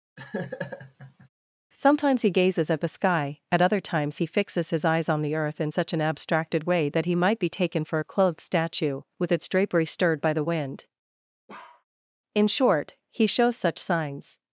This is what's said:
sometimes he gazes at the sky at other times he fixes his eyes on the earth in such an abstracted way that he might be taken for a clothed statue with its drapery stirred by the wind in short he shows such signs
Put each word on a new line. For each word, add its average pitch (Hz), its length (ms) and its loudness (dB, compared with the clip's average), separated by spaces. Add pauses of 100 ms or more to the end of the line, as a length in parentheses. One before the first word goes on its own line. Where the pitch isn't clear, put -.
(1700)
sometimes 277 460 2
he 214 100 4
gazes 180 400 2
at 156 120 0
the 165 60 -2
sky 156 560 -2 (100)
at 170 100 2
other 190 180 2
times 151 380 -2
he 175 80 0
fixes - 460 -2
his 160 120 -2
eyes 165 240 0
on 151 140 0
the 151 140 -2
earth 151 240 -4
in 151 100 -2
such 165 240 -2
an 165 80 -2
abstracted 160 640 -2
way 170 240 2
that 160 160 0
he 175 100 0
might 180 260 2
be 170 100 0
taken 165 340 0
for 156 160 -2
a 156 60 -2
clothed 185 360 2
statue 156 600 -2 (160)
with 175 140 -2
its 165 160 0
drapery 185 400 2
stirred 165 340 0
by 156 100 2
the 151 120 0
wind 147 420 -4 (1500)
in 208 140 4
short 185 480 2 (160)
he 220 160 2
shows 240 280 2
such 165 220 -2
signs 151 600 -4 (180)